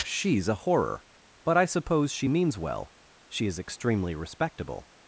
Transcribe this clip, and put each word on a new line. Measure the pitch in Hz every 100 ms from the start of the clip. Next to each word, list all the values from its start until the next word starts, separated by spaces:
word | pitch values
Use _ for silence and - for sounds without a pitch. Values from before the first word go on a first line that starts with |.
"She's | - - 202 113 92
a |
horror; | 208 - 165 65 53 - - - -
but | - 165
I |
suppose | 180 175 - 160 147
she | -
means | 131 160 175 104
well. | 80 53 50 - - - -
She | - 107
is | 87
extremely | - - 120 107 90
respectable." | 78 82 - 160 - 69 52 - -